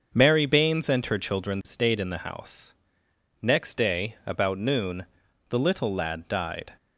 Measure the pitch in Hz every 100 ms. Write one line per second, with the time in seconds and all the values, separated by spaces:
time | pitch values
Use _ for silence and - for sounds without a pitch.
0 | _ 113 139 156 143 147 160 160 156 127
1 | 120 104 - 98 98 98 - - 117 107
2 | 92 87 - - - - - _ _ _
3 | _ _ _ _ 110 156 - - 110 87
4 | 107 - - 101 98 95 117 139 95 90
5 | - _ _ _ _ 123 151 190 117 95
6 | 80 82 - 98 82 85 80 - _